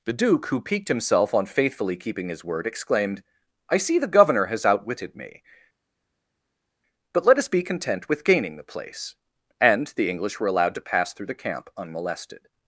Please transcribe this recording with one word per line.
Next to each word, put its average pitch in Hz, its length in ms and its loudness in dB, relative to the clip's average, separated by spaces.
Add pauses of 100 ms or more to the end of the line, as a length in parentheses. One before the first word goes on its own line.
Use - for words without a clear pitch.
The 113 80 -2
duke, 165 340 2
who 127 140 -2
piqued 104 260 -6
himself 107 460 2
on 101 120 2
faithfully 107 500 -2
keeping 92 340 -8
his 82 140 -10
word 85 220 -6
exclaimed, 101 560 -2 (480)
"I 185 80 2
see 330 220 0
the 262 80 -2
governor 156 400 6
has 110 180 -4
outwitted 101 500 0
me: - 280 -16 (1700)
but 170 120 0
let 240 140 8
us - 100 -2
be 180 140 2
content 175 460 -4
with - 160 -2
gaining 110 320 2
the 73 80 -18
place." - 500 -12 (460)
And 123 260 4 (100)
the 98 140 0
English 90 300 -6
were 107 80 0
allowed 87 260 2
to - 80 -8
pass - 320 -2
through 98 140 -12
the 87 120 -10
camp 85 360 -8
unmolested. 85 720 -10 (200)